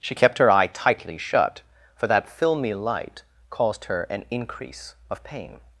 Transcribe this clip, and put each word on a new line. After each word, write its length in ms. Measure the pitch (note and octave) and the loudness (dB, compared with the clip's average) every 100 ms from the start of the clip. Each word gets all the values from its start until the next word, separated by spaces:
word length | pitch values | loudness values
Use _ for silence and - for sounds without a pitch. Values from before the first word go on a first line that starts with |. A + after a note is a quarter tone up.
She 140 | - | -8
kept 240 | C3 B2 - | 4 4 6
her 120 | B2 | 6
eye 160 | G2 F#2 | 6 4
tightly 500 | - B2+ A#2 - E2 | 2 0 0 -6 -12
shut, 440 | - D#2 A1+ - _ _ _ | -2 0 0 -4 _ _ _
for 120 | _ A2 | _ 0
that 200 | G#2 - | 0 0
filmy 460 | - E3 D#3 B2 | -2 0 0 -2
light 500 | G2 A2 G#2 - - _ _ _ | -4 -4 -6 -8 -16 _ _ _
caused 360 | - A2+ G#2 | -2 -2 -2
her 180 | - F2+ - | -6 -6 -4
an 160 | G2+ - | -8 -6
increase 680 | A#2+ A#2 - B2 - - _ - | -8 -8 -12 -16 -16 -20 _ -12
of 140 | - | -12
pain. 380 | - C#3+ B2 - - _ | -12 -14 -14 -18 -20 _